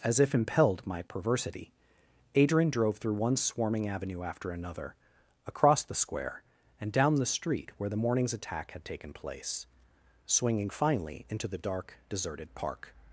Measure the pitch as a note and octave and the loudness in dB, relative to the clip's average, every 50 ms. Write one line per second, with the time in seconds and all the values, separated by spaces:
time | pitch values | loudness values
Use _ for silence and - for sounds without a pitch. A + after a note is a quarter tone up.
0 | - A#2 A#2 A#2+ C#3 C3+ - A#2+ A2 - - D#3+ D3+ A2 F#2 F2 - F#2+ F2+ E2+ | 0 2 4 4 4 4 4 2 2 2 4 6 6 6 4 0 -4 -6 -6 -6
1 | E2+ _ - F#2+ F2 A2 B2 A#2+ - - - - E2+ - _ _ _ _ _ _ | -6 _ -8 -4 0 0 0 0 -2 -6 -8 -10 -12 -14 _ _ _ _ _ _
2 | _ _ _ _ _ _ - C#3 C#3+ C#3+ D#3+ D#3+ E3 D#3+ C3+ A#2+ A2+ G#2+ G#2 - | _ _ _ _ _ _ 4 4 6 6 6 4 4 4 4 4 2 2 2 0
3 | - A2+ G#2 G#2 A2 A#2+ C3 B2+ - - - - A2+ G#2+ A2+ A2 G#2+ G#2 G2 F#2+ | -2 -2 0 2 2 2 2 2 0 -2 -2 0 0 0 0 0 -2 -2 -4 -4
4 | F#2+ F#2+ F#2 F2 F2+ F2 F2 - - F#2 F2 F2 E2+ F2 E2 D#2 D2 C#2 - _ | -4 -6 -4 -4 -6 -6 -6 -6 -6 -6 -6 -6 -6 -8 -6 -8 -8 -10 -10 _
5 | _ _ _ _ _ _ _ _ _ - - - - C#3+ D3+ - - - - - | _ _ _ _ _ _ _ _ _ -14 0 4 6 6 6 4 0 -6 -4 -4
6 | - - E2 C#2+ C2 C2 - - _ _ _ _ _ _ _ _ G#2+ G#2 G2+ C3+ | -4 -4 -4 -6 -6 -6 -8 -10 _ _ _ _ _ _ _ _ -8 0 2 4
7 | C3+ D3+ D#3 C#3 B2+ - - - - E3+ C#3 D#2+ - - - _ G2+ G2+ G#2 G#2+ | 4 4 4 2 2 0 -2 -4 -2 -2 -2 -2 -2 -8 -8 _ -4 -2 0 0
8 | A2+ A#2 A#2+ B2+ B2+ A#2+ B2 G#2 - - E2+ D#2+ D2+ - - D#2+ - - E2 D2+ | 2 2 2 2 2 0 -2 -6 -6 -8 -8 -8 -8 -8 -14 -14 -10 -10 -10 -10
9 | - D2+ C#2+ - - D2 C2+ C2 - - - - - _ _ _ - _ _ _ | -10 -14 -14 -10 -10 -10 -10 -8 -10 -10 -10 -10 -12 _ _ _ -20 _ _ _
10 | _ _ _ _ _ - - - B2+ A#2 A2+ G#2+ G2+ G2 - - D3 D#3 D3+ G#2 | _ _ _ _ _ -2 0 2 2 2 2 0 -2 -4 -2 0 2 2 2 2
11 | E2 D#2 C#2+ - - - G#2+ G#2 - F#2+ G2+ F2+ - G#2 F#2+ F#2 - - - - | -2 -6 -10 -12 -10 -8 -6 -6 -4 -6 -6 -4 -4 -4 -4 -4 -6 -10 -20 -20
12 | _ _ G#2 G2 G2 E2+ D2+ D2 D#2+ D#2 - - - D2 C2 - - - - - | _ _ -6 -6 -4 -6 -8 -8 -12 -14 -8 -6 -6 -6 -6 -8 -14 -20 -20 -20
13 | - - | -20 -20